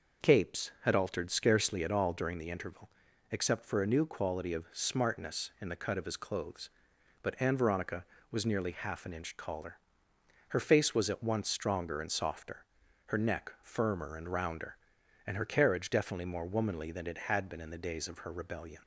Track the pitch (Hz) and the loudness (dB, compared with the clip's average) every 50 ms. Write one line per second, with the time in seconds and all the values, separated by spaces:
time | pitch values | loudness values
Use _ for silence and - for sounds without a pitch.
0 | _ _ _ _ - - 147 110 85 - - - - - - _ - 123 104 98 | _ _ _ _ 8 8 8 8 8 2 -4 -8 -8 -8 -10 _ 0 4 4 4
1 | 95 92 - 95 87 87 - - - 120 110 107 - - - 92 80 85 104 104 | 2 2 -2 -4 -4 -2 -2 4 6 6 6 6 4 0 -2 -2 -2 0 2 2
2 | 95 87 85 - - 82 87 85 80 85 85 87 - 92 82 - - - _ _ | 2 2 0 -2 -4 -4 -4 -4 -6 -8 -8 -8 -8 -10 -12 -14 -20 -20 _ _
3 | _ _ _ _ _ _ - 104 - - 120 - - - - 104 98 104 120 143 | _ _ _ _ _ _ -4 -2 2 2 2 0 0 -2 0 2 4 4 4 4
4 | 160 156 - - 101 92 90 92 87 87 82 80 82 - - - - - - 131 | 2 0 0 0 0 0 0 0 -2 -2 -2 -4 -4 -8 -8 -4 -4 -2 2 2
5 | 120 117 - - 87 80 - - - - _ _ 107 87 87 - - - 101 95 | 2 2 0 -2 -8 -8 -6 -6 -8 -8 _ _ -8 -8 -6 -6 -4 -2 -2 -2
6 | 85 90 - - - - 107 92 76 82 - - - - _ _ _ _ _ _ | -2 -6 -8 -8 -6 -4 -4 -4 -4 -6 -10 -14 -16 -18 _ _ _ _ _ _
7 | _ _ _ _ - 98 - - 131 131 139 131 127 110 98 92 90 - 87 87 | _ _ _ _ -4 -4 -2 0 0 0 2 4 4 4 4 2 0 -4 -6 -8
8 | - _ - - _ _ - 113 101 113 107 98 90 90 87 - - 107 87 - | -8 _ -20 -20 _ _ -4 0 0 2 0 2 0 -2 -4 -4 -6 -6 -6 -6
9 | - - 85 80 85 - - - - - 80 78 80 - - _ _ _ _ _ | -8 -10 -10 -8 -10 -10 -10 -8 -6 -6 -6 -6 -8 -12 -14 _ _ _ _ _
10 | _ _ _ _ _ _ _ _ _ _ - 131 - - 160 151 151 - - 120 | _ _ _ _ _ _ _ _ _ _ -2 -2 6 6 6 6 6 4 2 2
11 | 98 101 98 - - 113 110 107 95 - - - - 107 98 92 87 80 76 73 | 2 2 -2 -2 -2 -2 -2 0 0 -2 -4 0 0 0 0 0 0 -4 -4 -6
12 | 78 78 - - - 78 - - - - - - - _ _ _ _ _ _ _ | -4 -2 -2 -2 0 -2 -4 -4 -10 -12 -12 -12 -14 _ _ _ _ _ _ _
13 | _ - - 107 110 117 95 71 - - - _ _ - - - 113 110 101 87 | _ -2 0 2 2 2 0 0 -4 -12 -16 _ _ -8 -2 0 2 2 2 -2
14 | 78 71 78 80 82 90 92 90 92 85 82 80 - - - _ _ _ _ _ | -4 -6 -8 -8 -4 -2 -2 0 0 -2 -2 -4 -8 -10 -10 _ _ _ _ _
15 | _ _ _ _ _ - 95 101 107 - - 147 147 120 90 90 92 - - 107 | _ _ _ _ _ -6 -4 -4 -4 0 2 4 4 4 4 2 0 2 2 2
16 | - - 104 87 87 90 87 85 82 90 98 113 113 107 87 80 78 80 82 90 | 2 0 -4 -4 -4 -4 -4 -4 -4 0 0 0 0 0 -2 -2 -6 -6 -6 -4
17 | 82 85 82 - - - 107 101 95 92 85 82 82 78 85 85 85 87 82 80 | -6 -6 -6 -6 -2 0 0 0 0 -2 -10 -10 -10 -10 -10 -6 -4 -4 -4 -4
18 | - - 85 - - 85 82 90 82 - 87 80 82 82 90 - - | -6 -8 -10 -10 -10 -8 -8 -8 -8 -8 -8 -10 -10 -12 -14 -16 -18